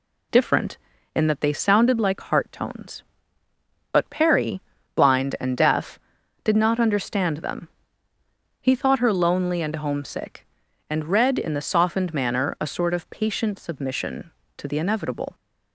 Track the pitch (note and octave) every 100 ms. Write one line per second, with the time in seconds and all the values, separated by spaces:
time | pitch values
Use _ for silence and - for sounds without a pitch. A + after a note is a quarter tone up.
0 | _ _ _ A#3+ - C#3+ F#3+ - _ _
1 | _ C#3+ D#3 D3+ D3 D3 - G#3 A#3+ A#3
2 | G3+ F#3+ - D3+ - - A2+ - - -
3 | _ _ _ _ _ _ _ _ _ D3
4 | - - E4 F3+ A2+ F#3+ _ _ _ -
5 | C#3+ C3 C3+ - C3 B2 D3+ - - -
6 | _ _ _ _ - G#3+ A3 A3+ A3+ G3+
7 | - G3+ F3+ C#3+ A1+ A1 - _ _ _
8 | _ _ _ _ _ _ - C4 C4 C4
9 | A#3+ F#3+ E3+ F3+ F3+ F3 D#3 D3+ D3 C#3+
10 | C#3 - - - _ _ _ _ _ D#3
11 | D3+ G3+ B3+ B3+ - D3 - E3+ F3 F#3+
12 | F3+ D3+ B2 B2 C#3 - D#3 - F3 F3
13 | - - G#3+ - A3 G3 - D3+ C3+ -
14 | D#2 C2 - _ _ - C#3+ D3 F3+ G#3+
15 | D3 A#2+ - - _ _ _